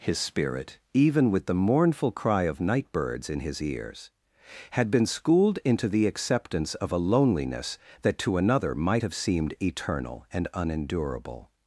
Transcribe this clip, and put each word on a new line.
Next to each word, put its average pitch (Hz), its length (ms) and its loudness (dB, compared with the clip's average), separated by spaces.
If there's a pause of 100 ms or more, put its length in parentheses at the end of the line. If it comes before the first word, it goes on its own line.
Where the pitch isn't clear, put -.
His - 140 0
spirit, 67 600 -4 (160)
even 147 340 6
with 95 160 2
the 92 80 -2
mournful 131 580 2
cry 101 320 0
of 80 160 -2
night 107 320 -2
birds 64 380 -4
in 73 120 -4
his 71 200 -6
ears, 60 480 -8 (640)
had 120 180 0
been 113 160 4
schooled 185 580 2
into 120 240 2
the 107 200 2
acceptance 92 680 -2
of - 180 -4
a 87 60 0
loneliness 87 800 0 (240)
that - 160 0
to 95 200 0
another 95 360 2
might 90 300 0
have 95 120 -4
seemed 82 480 0
eternal 67 720 -4
and 87 220 -2
unendurable. 76 960 -4 (160)